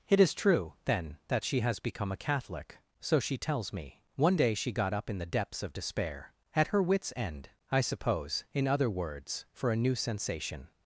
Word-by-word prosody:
"It 200 -1 +7
is 190 -6 +8
true, 190 -5 +3
then, 85 - -1
that - - +1
she 130 - +1
has 120 -2 0
become 100 -1 -4
a 95 - -4
Catholic?" 125 - -4 0.2
"So - - +3
she 135 - -1
tells 135 - -2
me. 80 -10 -9
One 165 +7 +5
day 120 -10 +4
she 120 +4 -1
got 95 0 0
up 105 +3 -3
in 100 - -3
the 85 - -4
depths 85 - -2
of - - -6
despair; - - -5 0.2
at 155 0 +5
her 200 -2 +3
wit's 190 -5 +1
end, 80 - -5 0.2
I 135 - +5
suppose, 125 - -1
in 135 -1 +1
other 140 -2 +3
words, 80 -8 -5
for 120 - 0
a - - +1
new 125 +3 +2
sensation. 115 -3 -3
120 Hz, 205 wpm, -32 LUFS, 95-140 Hz, 0.2 s, is